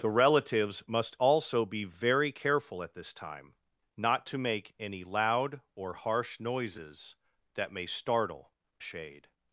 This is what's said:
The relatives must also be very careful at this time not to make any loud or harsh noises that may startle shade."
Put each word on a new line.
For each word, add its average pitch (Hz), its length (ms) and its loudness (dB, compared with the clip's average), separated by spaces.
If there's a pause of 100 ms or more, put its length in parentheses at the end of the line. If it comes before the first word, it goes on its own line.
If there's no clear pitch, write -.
The 113 80 0
relatives 117 760 4
must 113 320 0
also 131 440 4
be 104 200 -4
very 120 480 0
careful 139 520 -2
at 85 120 -8
this 87 180 -12
time 73 440 -12 (420)
not 117 300 2
to 143 100 -6
make 113 420 -2
any 101 240 -8
loud 117 560 0 (160)
or 92 160 -6
harsh 117 480 -2
noises 104 760 -8 (400)
that 98 180 -2
may 90 120 -6
startle 101 680 -2 (280)
shade." 76 480 -12 (220)